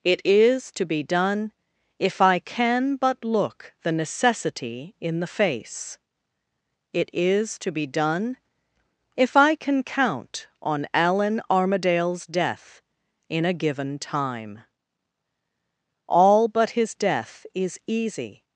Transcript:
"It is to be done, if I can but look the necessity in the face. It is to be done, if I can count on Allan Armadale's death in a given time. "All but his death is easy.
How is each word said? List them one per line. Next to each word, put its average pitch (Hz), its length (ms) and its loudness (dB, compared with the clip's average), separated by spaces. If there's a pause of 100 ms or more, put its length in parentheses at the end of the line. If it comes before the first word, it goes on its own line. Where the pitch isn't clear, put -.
"It 180 220 2
is 220 460 4
to - 140 -4
be 156 180 -2
done, 196 480 -2 (480)
if 190 220 -2
I 185 180 6
can 247 560 -2
but 262 280 -2
look 214 500 -4 (100)
the 170 80 -2
necessity 160 1080 -2
in 165 200 -4
the 175 80 -4
face. - 720 -4 (920)
It - 200 -2
is 190 460 -2
to 196 120 -4
be 151 140 -4
done, 160 520 -2 (800)
if 262 220 4
I 302 180 8
can 277 280 -2
count - 640 -4 (140)
on 147 320 -4
Allan 202 560 2
Armadale's 180 760 0
death 160 560 -4 (480)
in 165 160 -2
a 185 80 0
given 143 460 -4
time. 113 640 -6 (1400)
"All 202 400 6
but 220 240 0
his 226 240 -2
death 151 580 -2
is 185 320 -4
easy. 208 580 -6 (120)